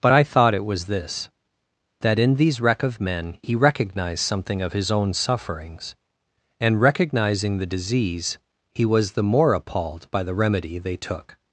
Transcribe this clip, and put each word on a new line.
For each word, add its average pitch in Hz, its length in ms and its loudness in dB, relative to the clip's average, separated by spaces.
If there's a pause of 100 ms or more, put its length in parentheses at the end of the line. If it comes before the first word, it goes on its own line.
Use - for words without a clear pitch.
But 127 120 6
I 143 120 6
thought 117 320 4
it 98 100 -4
was 95 200 -4
this: 95 440 -6 (720)
that 110 180 2
in 127 160 4
these 143 260 2
wreck 117 220 2
of 117 180 -4
men 85 420 -4
he 117 120 -2
recognized 98 680 0
something 98 380 -2
of 90 120 -2
his 101 160 -2
own 104 240 0
sufferings; 82 840 -6 (640)
and 110 220 2
recognizing 107 760 2
the 95 80 -2
disease 92 720 -4 (360)
he 117 120 0
was 110 260 2
the 110 120 -2
more 120 300 2
appalled 82 560 -6
by 98 140 -4
the 90 100 -6
remedy 95 460 0
they 92 160 -6
took. - 420 -10 (160)